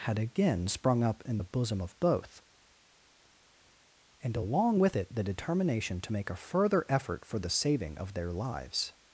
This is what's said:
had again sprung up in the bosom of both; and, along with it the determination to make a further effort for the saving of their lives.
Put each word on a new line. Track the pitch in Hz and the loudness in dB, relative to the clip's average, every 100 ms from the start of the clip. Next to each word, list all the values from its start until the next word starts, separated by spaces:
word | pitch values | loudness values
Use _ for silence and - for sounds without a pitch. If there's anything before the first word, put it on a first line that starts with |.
had | - 107 | 0 -2
again | 113 - 196 92 92 | 0 2 2 2 0
sprung | - 131 120 | 2 4 4
up | 117 107 | 2 0
in | - 110 | -2 -4
the | |
bosom | 90 127 113 101 | -2 -2 0 -2
of | 90 - | -4 0
both; | 175 117 - - _ _ _ _ _ _ _ _ - _ _ _ - - _ _ _ _ | 2 2 -2 -20 _ _ _ _ _ _ _ _ -20 _ _ _ -20 -20 _ _ _ _
and, | 120 98 | -4 -2
along | 92 147 233 208 | 0 2 4 4
with | 190 | 4
it | 104 90 | 2 -2
the | 117 | -2
determination | 98 95 - 175 180 113 - 90 | -2 -4 -2 0 2 0 -2 -6
to | - | -4
make | 104 101 | -4 -4
a | |
further | 98 - 180 208 202 - | -8 -2 0 2 2 2
effort | 135 - - | -2 0 -8
for | - 110 | -4 -4
the | 90 | 0
saving | - 143 143 82 76 | 0 2 0 -2 -6
of | 95 | -6
their | 90 87 | -4 -4
lives. | 87 127 76 65 - - - _ | -4 -4 -6 -6 -4 -6 -10 _